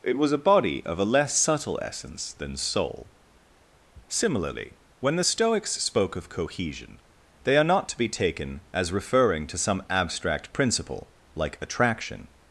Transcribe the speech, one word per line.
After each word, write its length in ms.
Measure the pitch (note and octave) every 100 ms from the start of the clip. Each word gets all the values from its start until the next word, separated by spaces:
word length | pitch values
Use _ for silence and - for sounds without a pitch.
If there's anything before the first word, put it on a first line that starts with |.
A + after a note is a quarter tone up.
It 140 | - B2+
was 140 | D3
a 60 | C#3+
body 440 | F#3+ G3+ A2 C2+
of 120 | - E2
a 80 |
less 320 | G2+ C3+ D3 -
subtle 420 | - D3+ - -
essence 500 | - - - - -
than 240 | - C#2+ C2+
soul. 540 | - G#2 D2+ - - _ _ _ _ _ _ _ _ - -
Similarly, 680 | - A3+ A#2+ D2 A#1 G1+ - _ _
when 160 | C3 E3
the 60 |
Stoics 600 | F3 - A3+ A3 - -
spoke 340 | - - F#3
of 140 | - -
cohesion, 720 | - E2 - E2 C#2 A#1 - _ _ _ _
they 120 | - C#3+
are 80 |
not 240 | D#3 F#3+ -
to 80 | -
be 120 | A#2
taken 520 | - F#2 D#2+ C#2 C#2 -
as 200 | F2+ E2+
referring 540 | F#2+ - B2+ A#2+ D#2+ D2+
to 100 | F2+
some 260 | - F#2+ -
abstract 640 | F#2+ E2+ - F2+ D2+ -
principle 560 | - C3 - - A#1+ - _ _
like 220 | D#2+ D2+ -
attraction. 680 | - - A#2+ A2+ - - - _ _